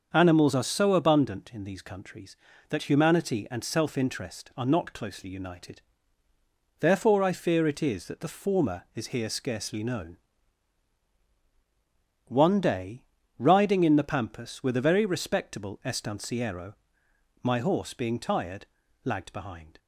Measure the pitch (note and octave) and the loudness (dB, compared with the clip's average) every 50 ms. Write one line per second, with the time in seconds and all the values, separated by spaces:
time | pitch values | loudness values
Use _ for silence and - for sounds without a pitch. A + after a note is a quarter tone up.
0 | _ _ - D#3 F3 E3+ D#3+ D#3 D3+ C#3+ C3 C3 A#2+ - - - G3+ G3+ F#3+ F3 | _ _ 4 6 8 8 8 8 6 6 4 2 -2 -2 0 2 2 4 4 4
1 | C#3 E3 D3+ D3+ C3+ G#2+ G2 F#2 - - A#2+ G#2+ G2 G2+ G2 F#2 - - F#2+ F#2 | 6 6 6 6 4 2 -2 -10 -12 -14 -12 -12 -10 -10 -10 -12 -12 -14 -14 -14
2 | F2+ - - F#2+ G2 - - _ _ _ - - _ _ - D3+ - - D3 C#3 | -14 -16 -18 -18 -18 -18 -20 _ _ _ -20 -20 _ _ -6 -4 0 2 4 4
3 | C#3+ D#3+ E3+ E3+ D#3 - - G#2 - - B2+ A2+ - - - E3 D#3 C#3+ - C#3 | 6 6 4 2 0 -2 -6 -6 -6 -6 -10 -8 -8 -4 -2 -2 -2 0 0 -2
4 | C3 B2+ - - G2 D#2+ - - - - _ - A#2+ B2+ D3+ F3 F3 - _ - | -2 -2 -2 -6 -12 -12 -14 -18 -20 -18 _ -6 0 2 2 2 0 -4 _ -10
5 | A#3+ G2+ - - - F#2+ F#2 G2 F#2+ F#2 F2+ F2 - - - - _ _ _ _ | -10 -10 -10 -12 -12 -12 -10 -10 -10 -10 -12 -16 -18 -18 -20 -20 _ _ _ _
6 | _ _ _ _ _ _ _ _ _ _ _ _ _ _ _ _ D3+ D#3+ F#3+ F#3+ | _ _ _ _ _ _ _ _ _ _ _ _ _ _ _ _ 2 2 2 4
7 | - A3+ G#3 G3 F#3+ F#3 F3 - - F3+ E3+ E3 D#3+ D#3 C#3+ - E3 C#3+ G#2+ F2 | 4 4 4 4 2 0 -2 -2 -2 0 2 2 2 0 -2 -2 -2 -2 -4 -4
8 | - - - _ - D#3 - - - G3+ G3 F#3+ D3+ G#2+ F2+ F2+ - _ _ A#2+ | -8 -12 -12 _ -10 -12 -12 -8 -4 -2 0 2 0 0 -2 -8 -12 _ _ -10
9 | G#2+ - - B2 A2 G#2+ - - - C3+ A#2 G#2 - - - A2 G#2+ A#2+ B2+ G#2+ | -8 -6 -4 -4 -4 -4 -6 -6 -6 -6 -6 -6 -8 -8 -8 -6 -4 -4 -4 -6
10 | E2 E2 F2 _ _ _ _ _ _ _ _ _ _ _ _ _ _ _ _ _ | -8 -12 -16 _ _ _ _ _ _ _ _ _ _ _ _ _ _ _ _ _
11 | _ _ _ _ _ _ _ _ _ _ _ _ _ _ _ _ _ _ _ _ | _ _ _ _ _ _ _ _ _ _ _ _ _ _ _ _ _ _ _ _
12 | _ _ _ _ _ _ A#2 C3 D3+ F3 G3+ G3+ F3+ D#3+ G#2+ F#2+ F#2 F#2+ A#2 C3 | _ _ _ _ _ _ 2 4 4 4 4 2 0 0 -2 -2 -6 -10 -14 -16
13 | _ _ _ _ _ _ _ - A2+ D3 F3+ G3 G#3 G3 G3+ F#3 F3 D#3 D3+ C#3+ | _ _ _ _ _ _ _ 0 4 4 6 6 4 2 2 4 6 6 6 4
14 | C#3+ - - C3+ A2+ G#2+ - - A#2 - - - - C3 A#2+ B2+ A#2+ D#3 F3 G3+ | 4 0 -2 -2 -2 -4 -8 -14 -14 -14 -14 -6 -4 -2 -2 2 2 2 2 2
15 | A3 G3 F3+ - - - - F#3 - _ - A2+ G2 G2 G2+ - _ C3 A#2 - | 2 0 -2 -4 -4 -2 -2 -4 -4 _ -12 -10 -10 -10 -10 -8 _ -6 -6 -6
16 | - A#2+ G#2 G2+ - - A#2+ A#2+ B2 A2 F2+ F2 F2 G2+ - _ _ _ _ _ | -6 -8 -8 -8 -6 -6 -4 -4 -4 -4 -6 -8 -10 -14 -16 _ _ _ _ _
17 | _ _ _ _ _ _ _ _ - B2 B2 A#2+ A#2 E3+ F#3 A2+ F#2 - - - | _ _ _ _ _ _ _ _ -2 -2 -2 0 0 -2 -2 -2 -4 -8 -8 -6
18 | B2 A2+ A#2 A#2+ - - G#3 E3 G#2 E2+ F#2 G#2 - _ _ _ _ _ _ _ | -4 -4 -4 -4 -2 -2 -2 -2 -4 -6 -10 -14 -16 _ _ _ _ _ _ _
19 | _ C3 A2 F#2+ - - - G#2+ F#2 G2+ F2+ E2 D#2+ D#2 _ - _ | _ -6 -6 -6 -8 -10 -14 -12 -12 -12 -14 -16 -18 -20 _ -20 _